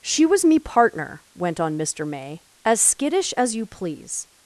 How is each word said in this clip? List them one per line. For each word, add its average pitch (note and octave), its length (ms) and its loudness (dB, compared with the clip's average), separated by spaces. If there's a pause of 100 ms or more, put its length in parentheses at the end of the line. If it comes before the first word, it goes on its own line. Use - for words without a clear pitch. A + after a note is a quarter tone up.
"She - 220 2
was F#4 180 2
me D#4+ 140 6
partner," D#3+ 640 0 (160)
went F3 220 -4
on D#3 180 -2
Mister D#3 300 -6
May. C#3+ 340 -12 (240)
"As A3 160 2
skittish D#4+ 560 0
as B3 180 -2
you A3 120 -6
please!" - 580 -10 (200)